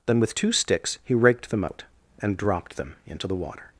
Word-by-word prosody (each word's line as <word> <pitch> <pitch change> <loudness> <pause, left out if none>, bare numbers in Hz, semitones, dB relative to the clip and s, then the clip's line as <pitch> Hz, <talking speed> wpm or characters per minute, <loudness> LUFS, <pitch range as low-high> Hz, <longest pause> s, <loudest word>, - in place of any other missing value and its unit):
Then 115 0 +4
with 110 - +1
two 215 +2 +1
sticks - - +2
he 130 - 0
raked 120 0 +5
them 105 -5 -1
out, - - -8 0.4
and 100 -2 -1
dropped 100 -4 -2
them - - -9
into 95 - -8
the 95 - -3
water. 90 - -9
110 Hz, 220 wpm, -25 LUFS, 95-120 Hz, 0.4 s, raked